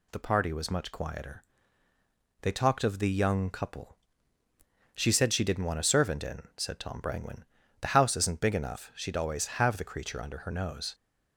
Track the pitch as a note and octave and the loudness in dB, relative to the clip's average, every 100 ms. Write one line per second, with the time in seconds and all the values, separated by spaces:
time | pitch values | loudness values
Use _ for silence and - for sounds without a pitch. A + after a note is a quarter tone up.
0 | _ - - G#2+ F#2 D#2 D#2 F2+ - - | _ -12 2 2 4 -2 -2 -4 -4 -6
1 | D#2+ D2+ - - _ _ _ _ _ _ | -6 -6 -10 -14 _ _ _ _ _ _
2 | _ _ _ _ G2 - C3 - A#2 G2 | _ _ _ _ -2 4 2 4 0 2
3 | G2+ F#2+ G2 G2 F#2 - G2 - - - | 0 4 4 4 0 -4 -6 -6 -14 -20
4 | _ _ _ _ _ _ _ _ _ - | _ _ _ _ _ _ _ _ _ 0
5 | - - B2+ - G2+ F#2 F2 D#2+ - C#3+ | 2 4 4 4 2 2 0 0 4 4
6 | A#2+ D2 C2+ - - - - - - - | 4 0 -4 -8 -14 -8 -6 -6 -10 -6
7 | - E2+ D#2+ - - _ _ _ - C#3 | -4 -4 -8 -12 -16 _ _ _ 2 4
8 | B2+ F#2 F2+ E2 A2 G2 C2 - - - | 4 2 0 2 2 2 -2 -8 -12 -10
9 | - E2 D#2+ D2 - - B2 G#2 D#2 D2+ | -4 -2 -2 -2 -4 2 2 2 -6 -6
10 | - - C#2 - - F2+ F#2 D2+ - - | -6 -8 -8 -8 -4 -2 -4 -4 -10 -10
11 | _ _ _ | _ _ _